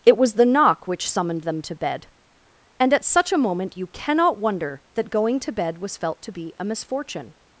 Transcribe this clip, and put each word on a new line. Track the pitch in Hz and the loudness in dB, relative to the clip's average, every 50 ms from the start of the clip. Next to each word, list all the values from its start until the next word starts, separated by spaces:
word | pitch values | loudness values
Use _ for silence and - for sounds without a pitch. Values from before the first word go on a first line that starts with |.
| _ | _
It | 233 254 | 8 8
was | 208 262 240 208 | 8 4 2 4
the | 220 240 | 4 4
knock | 247 254 294 302 220 160 - - | 4 6 6 4 4 2 2 -4
which | 180 180 - - - | -8 -6 -4 -6 -4
summoned | - 202 175 170 170 165 156 | -2 -2 -2 -2 -4 -4 -4
them | 165 156 156 151 | -4 -6 -6 -6
to | - 170 | -8 -8
bed; | - 160 143 131 139 - - _ _ _ _ _ _ _ _ _ _ _ _ _ _ | -6 -4 -4 -4 -6 -10 -18 _ _ _ _ _ _ _ _ _ _ _ _ _ _
and | 254 262 277 | 2 2 2
at | - - | 2 0
such | - - 349 349 - | 2 2 2 2 2
a | 381 | 0
moment | 311 254 202 175 180 190 185 - | 0 2 0 0 -2 -4 -6 -8
you | 180 185 | -10 -12
cannot | - - - - - 302 320 339 349 240 | -10 -10 -8 -4 -2 0 2 2 2 2
wonder | 196 202 220 202 175 170 143 139 139 _ _ _ | 0 -2 -2 -2 -2 -4 -6 -8 -12 _ _ _
that | 226 226 233 | -6 -6 -2
going | - 214 214 226 254 269 | 0 0 0 0 0 -2
to | - - | -4 -6
bed | 220 208 175 165 165 | -4 -4 -4 -4 -4
was | 170 190 196 - | -6 -10 -10 -8
felt | - - 165 156 _ - | -6 -6 -6 -6 _ -12
to | - | -14
be | 190 175 165 165 - - | -12 -10 -12 -12 -10 -8
a | 180 | -6
misfortune. | 208 220 - - _ 254 277 294 - - 165 127 107 - _ _ _ _ _ | -6 -6 -8 -8 _ -8 -8 -6 -8 -10 -12 -12 -14 -20 _ _ _ _ _